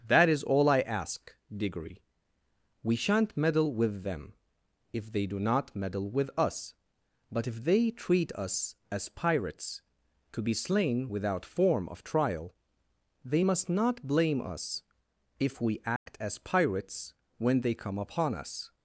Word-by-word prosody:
"That 170 +8 +9
is 150 -3 +3
all 145 +2 +5
I 135 -3 +7
ask, 110 -8 -5 0.2
Diggory. 90 -6 -5 0.8
We 115 +1 +2
shan't 210 - +2
meddle 155 -1 +3
with 110 -4 0
them, 90 -7 -7 0.6
if 110 -1 -6
they 100 -1 0
do 100 +1 -5
not 115 +5 0
meddle 100 0 -3
with 135 +3 0
us; - - 0 0.6
but 115 0 -2
if 115 -1 -6
they 225 +7 +4
treat 180 -7 +1
us 95 -2 -2
as - - -4
pirates, - - -1 0.5
to 115 - -4
be 115 +1 +1
slain 130 - +1
without 100 -2 -2
form 170 - +2
of 90 +1 -14
trial, 90 - -1 0.7
they 150 +6 +2
must 185 -1 +2
not 220 - +1
blame 145 -2 +3
us 90 -5 -5 0.6
if 135 -2 -1
we 110 -2 0
act 115 +2 -4
as 105 -1 -4
pirates 130 - 0 0.2
when 125 +2 +3
they 120 -2 +1
come 100 -3 -6
upon 100 - -1
us. - - -8
120 Hz, 150 wpm, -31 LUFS, 100-155 Hz, 0.8 s, That